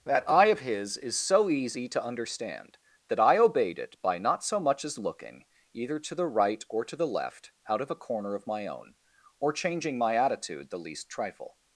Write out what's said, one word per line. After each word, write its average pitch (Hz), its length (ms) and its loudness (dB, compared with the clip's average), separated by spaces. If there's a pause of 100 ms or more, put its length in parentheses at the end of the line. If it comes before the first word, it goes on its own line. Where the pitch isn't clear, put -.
That 135 240 2
eye 175 200 8
of 214 140 2
his 101 360 -4
is 120 180 -6
so 196 340 4
easy 127 400 -2
to - 140 -2
understand, 117 760 -8 (300)
that 110 120 0
I 135 180 8
obeyed 131 400 4
it 62 240 -10
by 90 160 0
not 120 260 0
so 208 160 -2
much 139 240 0
as 147 140 -8
looking 73 480 -8 (280)
either 123 260 -6
to 156 160 -10
the 175 120 -2
right 107 420 2
or 110 160 -2
to - 100 -12
the 131 120 -2
left 73 440 -6 (180)
out 110 120 2
of 139 100 -6
a 165 40 -2
corner 101 400 -6
of 101 120 -8
my 107 200 -6
own, 60 280 -12 (440)
or 151 140 0
changing 160 440 -4
my 113 180 2
attitude 101 540 0
the 92 100 -8
least 80 280 -10
trifle. - 500 -10 (180)